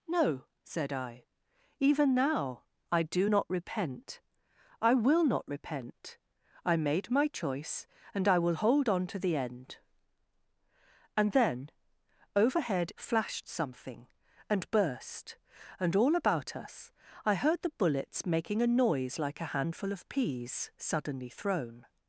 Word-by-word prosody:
"'No,' 315 - +1 0.2
said 145 -4 -4
I. 125 -2 -6 0.5
'Even 285 -1 +5
now, 255 - +1 0.3
I 170 -1 +4
do 180 +5 +1
not 205 -1 +3
repent. 180 - -4 0.6
I 230 +2 +6
will 280 +8 +5
not 265 -9 +2
repent; 145 -3 -8 0.5
I 170 -1 +4
made 160 +7 0
my 285 +4 +4
choice, 140 - -4 0.3
and 200 0 +1
I 185 -2 +6
will 170 -1 +2
hold 250 - +3
on 185 -3 +2
to 195 - -6
the 180 -4 0
end.' 125 -1 -6 1.4
"And 210 -1 +3
then, 150 - +2 0.6
"Overhead 205 - +2
flashed 225 -2 -2
something 130 -5 -7 0.4
and 205 -4 -1
burst, 185 - -1 0.4
and 180 0 +1
all 265 - +5
about 350 - +1
us - - -11 0.3
I 210 - +5
heard 310 - +2
the 345 -3 -3
bullets 155 -6 -1
making 175 +6 0
a 240 0 +4
noise 155 - +2
like 145 0 -3
a 165 -3 -5
handful 165 +8 -2
of 195 - -8
peas 130 - -2
suddenly 135 -5 -3
thrown. 125 - -4
180 Hz, 135 wpm, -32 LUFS, 145-235 Hz, 1.4 s, I